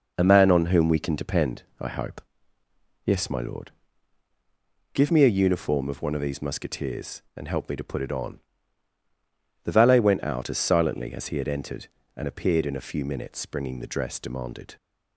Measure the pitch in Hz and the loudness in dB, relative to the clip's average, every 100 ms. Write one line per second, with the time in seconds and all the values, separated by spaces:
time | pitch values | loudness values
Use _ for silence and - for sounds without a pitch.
0 | _ - 90 98 95 87 85 90 82 80 | _ 2 6 8 8 4 4 2 4 2
1 | - 78 - 90 71 58 _ _ 62 - | 0 -4 0 0 0 -4 _ _ -8 -6
2 | 57 - _ _ _ _ _ _ _ _ | -8 -10 _ _ _ _ _ _ _ _
3 | - 95 - 64 57 50 - _ _ _ | -2 -2 -2 -6 -6 -8 -12 _ _ _
4 | _ _ _ _ _ _ _ _ _ - | _ _ _ _ _ _ _ _ _ 0
5 | 143 165 135 95 95 90 - 73 67 69 | 4 6 6 6 4 2 0 0 0 -4
6 | 76 76 71 69 73 - 73 - 69 57 | -4 -2 -4 -4 -6 -6 -8 -6 -6 -6
7 | - - _ - 80 85 - 69 69 76 | -10 -16 _ -14 -4 -4 -4 -8 -6 -6
8 | 67 69 57 - _ _ _ _ _ _ | -4 -4 -6 -12 _ _ _ _ _ _
9 | _ _ _ _ _ _ - 95 120 127 | _ _ _ _ _ _ 2 6 6 6
10 | 104 98 - 64 - - - 85 80 57 | 4 2 -2 -6 -6 -6 2 2 2 -2
11 | 60 - - 73 67 71 - 55 - _ | -8 -8 -6 -4 -2 -4 -6 -12 -14 _
12 | _ - 73 - 95 82 71 67 - 76 | _ -8 -8 -2 0 0 0 -6 -6 -6
13 | 69 67 53 - - 73 67 64 57 76 | -4 -6 -8 -12 -8 -6 -6 -8 -6 -6
14 | 64 - 60 64 62 57 - - _ _ | -6 -6 -8 -8 -8 -10 -16 -20 _ _
15 | _ | _